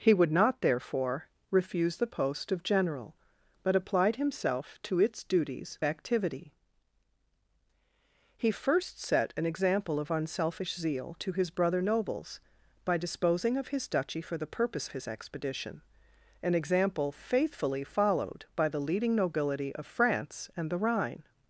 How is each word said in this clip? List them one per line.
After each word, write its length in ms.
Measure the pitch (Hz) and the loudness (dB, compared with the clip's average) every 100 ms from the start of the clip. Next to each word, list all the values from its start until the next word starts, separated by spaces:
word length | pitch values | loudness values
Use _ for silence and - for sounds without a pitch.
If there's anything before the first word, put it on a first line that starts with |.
He 140 | 226 | 6
would 160 | 196 165 | 6 6
not, 300 | 160 226 - | 6 4 4
therefore, 640 | 151 123 - 135 127 139 - _ _ | 2 2 0 -2 -2 -2 -8 _ _
refuse 460 | 185 180 175 170 - | 2 2 0 0 0
the 100 | 240 | -4
post 440 | - 139 143 - | 0 -2 -2 -4
of 120 | 180 | -4
general, 520 | - 196 180 139 110 _ _ _ _ _ | 2 2 2 -2 -10 _ _ _ _ _
but 140 | 190 | 2
applied 400 | 190 185 185 196 | 2 2 2 4
himself 640 | 233 285 - 143 127 - - | 2 -2 0 -2 -2 -6 -14
to 180 | - 175 | -2 2
its 240 | 226 - | 2 2
duties 540 | - 185 143 127 - - | 0 2 2 -6 -10 -4
activity. 680 | 151 160 - 233 185 139 - _ _ _ _ _ _ _ _ _ _ _ _ _ _ _ _ _ _ _ | -2 -2 -2 0 0 -4 -14 _ _ _ _ _ _ _ _ _ _ _ _ _ _ _ _ _ _ _
He 140 | 226 | -2
first 500 | - - 349 - - | 0 2 2 0 -14
set 320 | - 143 113 - | 0 0 0 -2
an 80 | |
example 560 | 165 165 190 196 196 151 | -4 0 2 2 0 -4
of 100 | 147 | -2
unselfish 640 | 160 160 - 165 - 185 | -2 -2 -2 -4 -2 -8
zeal 400 | - 165 131 127 - | -4 -4 -4 -6 -8
to 100 | - | -6
his 180 | 175 175 | -2 -4
brother 300 | - 170 180 | 0 0 2
nobles, 600 | 185 226 175 101 - - _ _ _ _ | 0 0 -2 -6 -8 -18 _ _ _ _
by 120 | - 175 | -2 -2
disposing 600 | 170 - 175 175 233 262 | -2 0 2 2 0 -2
of 120 | 262 | -4
his 180 | 277 - | -6 -2
duchy 340 | 147 135 160 | -2 -2 -8
for 160 | - 160 | -6 -6
the 160 | 151 | -6
purpose 360 | - 233 147 - | -2 -2 -2 -6
his 160 | 135 113 | -8 -8
expedition, 760 | 110 - - 139 - 104 - _ _ _ _ _ _ | -10 -10 -6 -6 -6 -10 -12 _ _ _ _ _ _
an 120 | 180 | 0
example 580 | 175 147 180 196 190 143 | 0 2 2 2 0 -4
faithfully 720 | - - 254 302 - 143 135 | -4 0 2 2 0 -2 -2
followed 640 | 139 - 208 170 98 - - - | -4 0 2 2 -2 -8 -8 -2
by 100 | 156 | 0
the 140 | 147 | 0
leading 340 | 143 190 233 | -2 0 2
nobility 580 | 226 180 156 147 139 139 - | 2 2 0 0 -2 -4 -8
of 100 | 151 | -12
France 640 | - 240 110 - - - - | 0 2 2 -4 -12 -12 -6
and 120 | 160 | -4
the 100 | 175 | -2
Rhine. 440 | 220 226 127 143 - _ | 0 0 -2 -6 -16 _